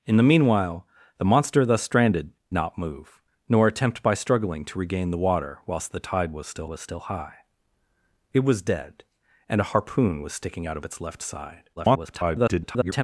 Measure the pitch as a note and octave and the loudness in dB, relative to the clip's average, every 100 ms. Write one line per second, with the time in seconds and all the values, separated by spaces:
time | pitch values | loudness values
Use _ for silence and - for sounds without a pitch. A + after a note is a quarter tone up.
0 | - A2 B2+ E3 C3+ G#2 F2+ E2+ - _ | 2 4 6 6 6 4 0 -6 -14 _
1 | _ _ F#2+ C3 C#3+ D3 B2 A2+ - B2 | _ _ 4 4 4 2 4 2 2 4
2 | A#2 F2 D2+ _ _ F2 E2 - E2+ C#2+ | 4 2 -4 _ _ -2 -2 -4 -8 -8
3 | - _ _ _ _ A2+ A2 G#2+ B2 - | -16 _ _ _ _ 4 4 2 -2 0
4 | A#2 G2+ - B2 G#2 D#2 D2+ F#2 F2+ F#2 | 0 0 0 0 0 -6 -8 -6 -4 -2
5 | F2+ E2+ F#2 F2 C#2+ C#2+ - E2 - F2 | -2 0 0 0 -2 -12 -8 -8 -6 -12
6 | - F#2+ F2 D#2 D2+ - D#2+ D#2+ - E2 | -4 -4 -2 -6 -12 -12 -12 -12 -12 -12
7 | - F#2+ D2 - _ _ _ _ _ _ | -8 -10 -10 -18 _ _ _ _ _ _
8 | _ _ _ C3+ C3+ G#2+ F2+ E2+ C#2 - | _ _ _ 0 2 0 0 -4 -6 -20
9 | _ _ _ _ _ G#2+ G2 G#2+ - - | _ _ _ _ _ -2 2 0 0 0
10 | A2+ D2+ D2 - F#2 - E2 D2+ C#2+ - | 0 0 -8 -8 -10 -8 -8 -8 -10 -10
11 | E2 - - D2+ D2 - _ - F2+ C3 | -12 -10 -12 -12 -14 -18 _ -2 2 2
12 | D#2+ - F2 D#2+ A#2 F2 E2 A#2 F#2 - | -2 -4 -2 0 0 0 -2 -4 -2 -2